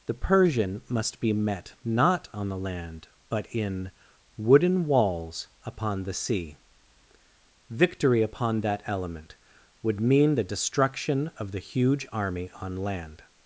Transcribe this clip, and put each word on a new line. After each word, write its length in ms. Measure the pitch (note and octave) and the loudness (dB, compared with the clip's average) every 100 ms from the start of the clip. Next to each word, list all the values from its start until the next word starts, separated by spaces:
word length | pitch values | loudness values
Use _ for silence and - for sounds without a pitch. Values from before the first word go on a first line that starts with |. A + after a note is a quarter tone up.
| - | -6
The 60 | |
Persian 680 | - - F#3+ F#3 B2 F#2+ G2+ - | -4 2 6 6 4 0 -4 -4
must 300 | A#2+ G#2+ - | -2 -2 -2
be 140 | A2 | 0
met 420 | G#2+ G#2 G2 - - | 2 0 -2 -8 -10
not 420 | A#2 A2+ D3+ F3+ - | -2 2 2 2 -4
on 160 | G#2 G2+ | -6 -6
the 80 | F#2+ | -4
land, 500 | F#2+ F2+ E2 D#2+ - _ _ | -4 -6 -8 -12 -16 _ _
but 180 | A2 G#2 | -6 -4
in 400 | A#2 G#2 F#2+ F#2 _ _ _ _ - | -4 -2 -4 -6 _ _ _ _ -4
"wooden 480 | A2 C#3+ F3+ F#3 | 6 6 6 0
walls" 640 | D#3 C3+ G#2 E2+ E2 - - _ | 2 2 2 -2 -8 -12 -16 _
upon 380 | - - A2 G2 | -14 -6 -4 -4
the 100 | F#2+ | -4
sea. 440 | F#2 - G#2 D#2+ C#2+ _ _ _ _ _ _ _ _ _ _ _ | -6 -4 -4 -4 -14 _ _ _ _ _ _ _ _ _ _ _
Victory 520 | A#2 F3 - C#3 A#2 | 0 0 4 4 4
upon 400 | A2 - A#2 A2 | 2 0 -2 0
that 220 | G#2 G#2 - | -2 -4 -4
element 480 | G2 F2+ E2 D#2 - _ _ _ _ | -4 -4 -8 -14 -20 _ _ _ _
would 180 | A2 G#2 | -2 0
mean 360 | A#2 C#3 D3+ | 4 6 6
the 80 | C#3 | 2
destruction 880 | F#2+ G2+ - - C3+ C3 - C#3 D#3 - | -2 -4 -4 0 0 0 -2 -2 -4 -8
of 140 | G2+ | -8
the 80 | F#2+ | -8
huge 480 | - C3 B2+ C#3 - | -4 0 2 2 -2
army 380 | A2 G2 F2+ F2+ - | -4 -4 -4 -8 -10
on 160 | F#2+ F#2 | -8 -6
land. 460 | G2 F#2+ D#2+ D#2 - _ | -4 -6 -8 -16 -20 _